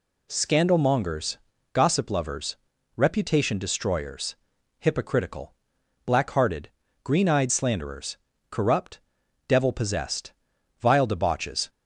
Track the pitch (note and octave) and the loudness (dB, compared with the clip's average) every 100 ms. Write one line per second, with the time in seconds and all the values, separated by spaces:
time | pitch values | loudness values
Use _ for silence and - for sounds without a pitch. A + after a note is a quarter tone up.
0 | _ _ _ - - D3+ F3+ E3+ C3+ C3+ | _ _ _ -6 0 2 4 4 4 2
1 | F2 D#2 - - _ _ _ - D#3 - | 0 -4 -8 -10 _ _ _ 2 2 2
2 | - F#2+ D2+ C#2+ - - _ _ _ - | -2 -4 -2 -8 -8 -12 _ _ _ 0
3 | C#3+ - F3 D3+ - G2+ F#2+ - G2+ E2+ | 2 2 0 0 2 -4 -4 -2 -2 -2
4 | C#2+ C2+ - - _ _ _ _ D#3 D3 | -4 -8 -10 -12 _ _ _ _ -2 -2
5 | - C3 F2+ C#2 C#2+ _ _ _ _ _ | -2 -2 -2 -10 -14 _ _ _ _ _
6 | - B2 C#3 C#3 A#2+ D#2 D#2+ _ _ _ | 0 0 2 0 0 0 -10 _ _ _
7 | - D#3 F#3+ D3 C3 - C3 G#2 C#2+ C#2 | -2 2 4 2 2 0 0 -2 -4 -10
8 | - - _ _ _ - G#2 D#3 - - | -12 -14 _ _ _ -2 2 0 -2 -20
9 | _ _ _ _ - C3 C3 - G#2 G2 | _ _ _ _ 2 2 2 -2 -2 -2
10 | C2 - - _ _ _ _ _ A#2 C#3 | -4 -8 -10 _ _ _ _ _ 4 4
11 | B2 F#2 F2+ D#2 - A#1+ - _ | 2 0 0 0 -6 -8 -8 _